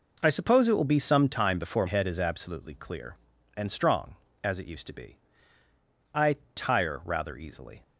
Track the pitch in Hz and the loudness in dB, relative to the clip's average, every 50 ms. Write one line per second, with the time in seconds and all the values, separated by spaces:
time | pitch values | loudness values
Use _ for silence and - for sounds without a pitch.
0 | _ _ _ _ - 160 - - - - 240 262 247 226 220 - 151 135 151 147 | _ _ _ _ 2 2 2 2 4 4 6 6 6 4 2 2 2 4 2 2
1 | - - 147 143 143 135 - 120 107 95 92 87 80 - - 113 98 87 98 101 | 4 4 4 4 4 4 2 2 2 2 2 0 -4 -2 0 0 0 2 0 0
2 | 95 92 85 87 90 82 82 - - 90 87 78 - - 73 - - - 87 69 | 0 0 0 0 -2 -2 -2 -4 -8 -8 -8 -10 -10 -14 -16 -16 -10 -10 -10 -10
3 | 60 60 - _ _ _ _ _ _ _ _ 104 104 98 - - - 160 117 76 | -10 -14 -16 _ _ _ _ _ _ _ _ -6 -6 -6 -4 0 2 2 2 0
4 | - - - _ _ _ _ _ - 104 95 90 90 80 82 78 - - - - | -2 -10 -20 _ _ _ _ _ -4 -4 -4 -4 -6 -10 -12 -12 -12 -12 -12 -14
5 | 60 50 - _ _ _ _ _ _ _ _ _ _ _ _ _ _ _ _ _ | -16 -16 -20 _ _ _ _ _ _ _ _ _ _ _ _ _ _ _ _ _
6 | _ _ - 151 151 151 147 - _ _ _ - - - 127 107 90 80 71 67 | _ _ -2 2 2 2 2 0 _ _ _ -4 0 2 2 2 2 0 -4 -8
7 | 82 92 85 80 76 78 67 65 78 73 - - 65 55 53 - - _ _ | -6 -4 -4 -4 -4 -6 -10 -12 -12 -14 -14 -16 -18 -18 -18 -20 -20 _ _